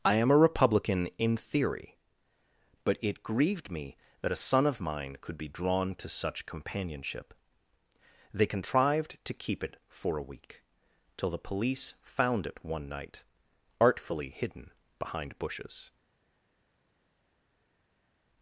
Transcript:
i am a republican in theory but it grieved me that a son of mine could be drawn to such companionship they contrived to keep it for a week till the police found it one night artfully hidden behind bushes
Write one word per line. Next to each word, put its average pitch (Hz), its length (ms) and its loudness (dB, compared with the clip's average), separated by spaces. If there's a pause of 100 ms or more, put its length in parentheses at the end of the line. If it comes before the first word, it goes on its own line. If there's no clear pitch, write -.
i 101 120 6
am 117 160 4
a 147 60 8
republican 110 720 6 (100)
in 113 180 2
theory - 600 -4 (840)
but 101 180 2
it 104 180 -2
grieved 151 480 0
me 76 280 -8 (260)
that 90 80 0
a - 140 0
son 131 200 4
of 143 160 -2
mine 73 400 -6
could 80 160 -8
be 76 100 -8
drawn 92 480 0
to - 140 -10
such - 380 -4
companionship 80 880 -8 (1000)
they 104 140 4
contrived 135 760 0
to - 100 -6
keep - 300 -4
it - 140 -8 (100)
for 82 300 -4
a 73 60 -4
week - 400 -16 (540)
till 95 120 -2
the 85 80 -4
police 117 640 -2
found 123 460 0
it - 160 -8
one 78 260 -4
night 71 360 -10 (540)
artfully 80 520 2
hidden - 400 -8 (260)
behind 73 400 -6
bushes - 540 -8 (2500)